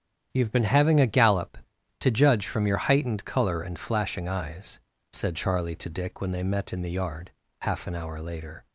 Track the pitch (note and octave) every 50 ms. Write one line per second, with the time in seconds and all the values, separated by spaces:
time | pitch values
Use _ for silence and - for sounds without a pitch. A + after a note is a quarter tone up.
0 | _ _ _ _ _ _ _ C3 B2 A2 - B2 A2 G2 B2 C#3+ D3 D#3+ D#3 D3+
1 | C3+ A#2 - B2+ A#2+ A2 G2+ F2+ F2 - - - - _ _ _ _ _ _ _
2 | - C3 A2+ G#2+ C#3+ C#3+ B2 G#2+ - - - A2 G#2 G2+ G2 F#2 - - C#3 C#3+
3 | C#3+ B2+ A2 G2+ - - - C3 A#2 F#2+ E2+ E2 - F#2 F2 - - - A2+ G#2+
4 | G2+ - - - F2 F2+ F#2+ F#2+ E2 D#2 D#2+ E2+ - - - - _ _ _ _
5 | _ _ - - - F#2+ E2 - - G#2 F2+ F2+ E2+ E2+ E2 - - F2+ D#2+ F#2
6 | F2 F2+ _ - G2 F#2 F2+ F2+ F2+ F#2+ G2+ G2+ G2 - - F2+ F2+ F2 F2 F#2
7 | F#2 E2+ D#2+ D#2+ E2+ - _ _ _ _ _ _ - A2 F#2 - - - F2 E2+
8 | E2 D#2+ D#2+ D#2+ D#2+ E2 E2+ D#2+ D#2+ D#2 D2+ - _ _